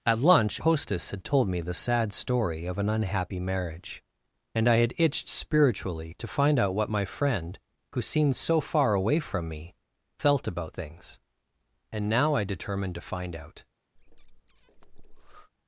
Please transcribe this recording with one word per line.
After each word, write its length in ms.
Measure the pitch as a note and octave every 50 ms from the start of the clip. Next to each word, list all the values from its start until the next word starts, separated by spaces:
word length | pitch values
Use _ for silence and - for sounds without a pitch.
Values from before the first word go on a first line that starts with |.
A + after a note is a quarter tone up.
| _
At 140 | A#2+ A#2
lunch 420 | A2+ B2+ E3 F#3 C3+ G#2+ G#2 -
hostess 540 | - - D#3+ E3 D3+ - - G2+ F2 - -
had 120 | - F#2 -
told 240 | - C#3+ C#3 A#2+
me 140 | G2 F2+ F2
the 120 | E2 F2+ F2+
sad 380 | - - - A#2+ A#2+ A2+ G#2
story 540 | - - - - B2 B2 A2 F2 D#2+ D#2+ E2
of 140 | F2+ F2+ G2
an 100 | G2 G#2
unhappy 500 | A2 A2 A2 E2+ G2+ G2 F2+ - G2 F2+
marriage, 640 | F2+ F#2 F#2+ F#2+ F2+ E2 E2 F2+ - - - - _ _ _ _ _ _ _ _ _ _ _
and 140 | A#2 A2+
I 100 | A#2+ A#2
had 160 | A#2 A#2+ A#2+ -
itched 320 | - E3 D3+ - - - -
spiritually 880 | - - - _ D3+ D3+ D3+ C3 G#2+ - - G2 E2+ D#2+ D#2+ E2 D#2+
to 120 | - -
find 320 | - - - C#3 D3 D3+ B2+
out 160 | G#2+ G2 F#2
what 140 | G#2 G#2+ G#2
my 160 | G#2+ G#2 G2
friend, 520 | - - - C#3+ C#3+ B2 F2+ E2 E2+ F2+ - _ _ _ _ _ _ -
who 80 | C3
seemed 340 | - - - D#3 D3+ C#3+ C3
so 240 | - - - E3 D#3+
far 340 | - - - D#3 C#3 A#2 G#2
away 280 | F#2+ F#2+ G#2+ C#3+ E3
from 260 | D3 - - F#2 E2+
me, 280 | D#2+ D#2 D#2 E2 E2+ _ _ _ _ _ _ _ _ _
felt 320 | - - D3 C#3+ C3+ - G#2+
about 280 | F2 F2 E2 -
things. 480 | - - E2 D#2 D#2 - - - - _ _ _ _ _ _ _ _ _ _ _ _ _ _ _
And 160 | - G#2+ G#2 G#2
now 260 | G#2+ A#2+ C#3+ D#3 D3+
I 100 | A#2+ G#2
determined 500 | F#2+ G2 - - - G2+ G2 G2 F#2+ F2
to 180 | F2 - -
find 240 | F#2+ F2+ F2+ F2+ E2
out. 280 | D#2+ D#2+ F2+ _ - _ _ _ _ _ _ _ - - - - - - - - - _ _ _ _ _ _ _ - - - - - - - - - - - - - - _ _ _ _